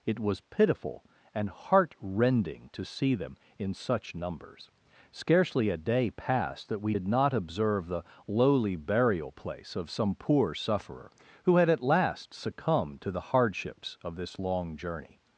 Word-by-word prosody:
It 110 +1 -2
was 105 -3 -1
pitiful - - +1 0.3
and 105 -2 -2
heart 190 - +3
rending 105 - +1
to - - -7
see 135 -1 0
them 110 - -9 0.2
in 95 -2 -4
such 90 - -3
numbers. 85 -2 -9 0.4
Scarcely 160 - +3
a 85 - -1
day 115 +8 +1
passed 130 +6 -3
that 110 -3 -3
we 105 0 0
did 100 -3 -1
not 130 +5 +3
observe 100 -1 -1
the 85 -2 -4 0.2
lowly 115 -2 +3
burial 105 +11 +1
place - - -11
of - - -5
some 100 -5 -1
poor 145 -2 +2
sufferer, - - -4 0.3
who 180 -1 +6
had 175 -1 +7
at 160 -5 +4
last 125 - +2
succumbed 70 -2 -2
to 100 - -4
the 90 - -4
hardships 120 -7 0
of 85 -2 -8
this 90 +1 -9
long 90 -4 -3
journey. 85 -2 -9
105 Hz, 160 wpm, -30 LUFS, 90-125 Hz, 0.4 s, had